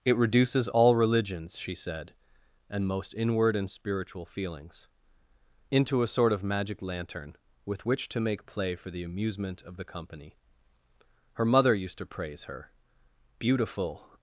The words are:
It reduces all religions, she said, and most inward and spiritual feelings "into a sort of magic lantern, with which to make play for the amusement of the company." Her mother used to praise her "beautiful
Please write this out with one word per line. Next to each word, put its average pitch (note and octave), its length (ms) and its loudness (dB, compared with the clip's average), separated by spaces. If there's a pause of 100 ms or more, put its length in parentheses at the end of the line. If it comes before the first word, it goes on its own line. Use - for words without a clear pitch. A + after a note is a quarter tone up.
It B2 140 4
reduces A#2+ 500 4
all A#2 280 6
religions, A2 640 0
she F#2 160 -8
said, D#2+ 380 -8 (560)
and G2+ 180 -2
most F#2+ 260 -4
inward A2+ 420 2
and G2 140 -2
spiritual F#2+ 560 -6
feelings E2+ 640 -10 (840)
"into C3+ 320 4
a A#2 40 2
sort A#2 240 4
of G2+ 100 0
magic G2+ 400 -2
lantern, F2 540 -6 (300)
with G2+ 200 -6
which B2+ 240 0
to A#2 120 -2
make A2 240 -2
play F#2 320 -2
for - 140 -10
the F2 120 -6
amusement F#2+ 600 -4
of F2+ 120 -14
the F2+ 80 -10
company." D#2 540 -12 (960)
Her A#2 100 -2
mother B2 320 6
used F#2 220 -6
to F#2 80 -8
praise D#2 400 -8
her - 260 -12 (680)
"beautiful A2 720 -2 (140)